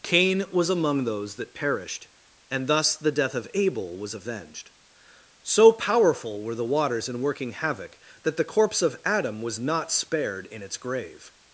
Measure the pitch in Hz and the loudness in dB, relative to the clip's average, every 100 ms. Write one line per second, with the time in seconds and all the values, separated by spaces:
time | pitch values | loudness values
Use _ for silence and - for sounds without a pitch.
0 | - 175 185 190 196 175 170 180 156 143 | 2 2 4 2 0 0 2 2 2 0
1 | 120 104 104 110 120 - 143 117 90 - | 0 -4 -6 -8 -12 -4 -2 -2 -4 -12
2 | - _ _ - _ 131 131 151 156 - | -12 _ _ -20 _ -4 2 2 2 2
3 | 151 143 135 127 107 196 196 120 92 90 | 0 2 0 -2 -4 0 0 0 -6 -6
4 | 104 107 101 110 82 - - _ _ - | -8 -8 -8 -10 -10 -16 -18 _ _ -20
5 | - - - _ - - 220 220 - 233 | -20 -20 -20 _ -2 8 8 8 2 4
6 | 190 131 113 104 110 113 117 147 143 117 | 4 2 -4 -6 -6 -4 0 0 0 -2
7 | 120 123 143 135 127 104 156 113 87 - | -4 -2 -4 -4 -8 -4 -4 -4 -8 -16
8 | - - 160 151 156 - 214 - 160 120 | -20 -6 -4 -2 0 2 2 2 0 0
9 | 180 208 131 107 117 107 131 160 - - | -2 0 -2 -4 -6 -4 -2 -2 0 -4
10 | - 156 123 95 95 110 98 - 123 127 | -2 -2 -2 -4 -10 -14 -12 -10 -6 -6
11 | 85 76 - - _ | -6 -14 -20 -20 _